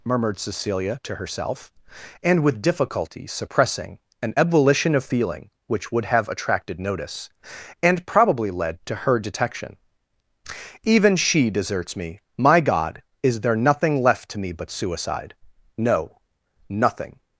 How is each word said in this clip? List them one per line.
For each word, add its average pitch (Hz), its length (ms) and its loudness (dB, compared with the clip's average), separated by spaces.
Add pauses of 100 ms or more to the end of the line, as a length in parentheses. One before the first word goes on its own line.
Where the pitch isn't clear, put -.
murmured 117 360 0
Cecilia 98 640 -4
to - 100 -8
herself, - 580 -8 (520)
and 175 200 2
with 143 160 2
difficulty 107 680 -2
suppressing 101 720 -2 (200)
an 113 180 -4
ebullition 156 580 4
of 131 80 2
feeling 107 480 -2 (160)
which - 260 -4
would 117 140 0
have 113 240 2
attracted 95 500 -4
notice, 92 520 -6 (500)
and 175 240 2
probably 139 460 2
led 87 340 -4
to - 80 -6
her 120 260 0
detection: - 560 -6 (1080)
"even 208 320 6
she 151 340 2
deserts 95 460 -4
me! 90 240 -8 (180)
My 156 240 6
God, 87 400 -2 (220)
is 117 180 0
there 117 140 2
nothing 139 480 2
left 120 260 2
to 107 100 -8
me 95 120 -4
but 82 180 -10
suicide? - 640 -6 (460)
No, 107 420 0 (460)
nothing!" - 520 -2 (200)